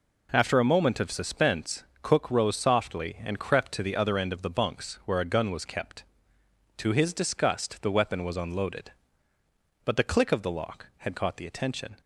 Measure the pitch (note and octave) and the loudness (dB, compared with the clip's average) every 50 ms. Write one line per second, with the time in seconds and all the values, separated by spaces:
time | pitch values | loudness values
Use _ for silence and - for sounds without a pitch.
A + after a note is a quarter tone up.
0 | _ _ _ _ _ _ - B2 A#2+ - - B2+ A#2+ B2 D#3+ F#3 F3 C3 G#2+ - | _ _ _ _ _ _ 2 2 4 6 4 4 6 6 4 4 4 2 0 0
1 | G#2 - - - A2 - - - D#3 C#3+ F#2+ D#2+ - - - - - _ _ _ | -4 -4 -4 -8 -8 -8 0 2 2 2 2 0 -4 -8 -10 -10 -12 _ _ _
2 | - - D3+ D#3 - - B2 A#2+ A2 G#2 G2+ - - C3+ B2 A#2+ - - - E2+ | 2 2 2 2 4 2 2 2 4 2 0 2 2 4 4 4 2 -2 -8 -6
3 | E2 F2+ G#2 - A2+ G#2+ G#2 - - - C#3+ C3+ - - - - F#2+ G2 F#2+ G2 | -6 -6 -8 -8 -6 -6 -6 -6 0 2 2 2 2 0 -8 -4 -4 -2 0 0
4 | G#2+ G#2+ G2+ G2 F#2 F#2 F#2 F2 F#2 F2+ F2 - A2+ F2+ - - - - - - | 0 2 2 0 0 -2 -4 -4 -6 -2 0 0 0 0 -2 -8 -12 -14 -14 -10
5 | - - F#2+ F2+ F2 F2 - A2+ A2+ G2+ F2+ D#2 - - - F#2 - _ - - | -4 -2 0 0 0 2 0 0 0 0 -4 -6 -8 -8 -8 -8 -8 _ -14 -20
6 | - _ _ _ _ _ _ _ _ _ _ _ _ _ _ - - A2 A2 C#3+ | -20 _ _ _ _ _ _ _ _ _ _ _ _ _ _ -4 -2 2 2 4
7 | D#3 F3 F3 - F3+ - - - - A#2 E2 - - - - - - G#2+ G2 G#2+ | 2 2 0 -4 -4 -4 0 0 2 0 2 0 -6 -10 -10 -6 -4 0 2 2
8 | G#2 - - F2+ F2+ F2 E2+ F2+ F2 E2+ F2 F#2+ G2 F2 F2 F#2+ - - - _ | 2 2 -2 -4 -4 -4 -4 -4 -6 -4 -4 -4 -4 -4 -6 -10 -14 -16 -20 _
9 | _ _ _ _ _ _ _ _ _ _ _ _ _ _ _ _ _ - A#2+ - | _ _ _ _ _ _ _ _ _ _ _ _ _ _ _ _ _ 0 2 2
10 | - - - A#3 B3+ - - A2+ F#2+ F2+ F2 D#2 - - - _ - - _ _ | 2 4 4 2 4 4 2 0 0 -2 -2 -2 -6 -8 -10 _ -20 -20 _ _
11 | - G#2+ F2+ - - F2+ - - F#2 E2+ - - C3+ C3 B2 - - - G#2 _ | -6 -6 -4 0 -2 -2 -2 -4 -12 -10 -6 -4 -4 -4 -4 -6 -10 -12 -14 _
12 | _ | _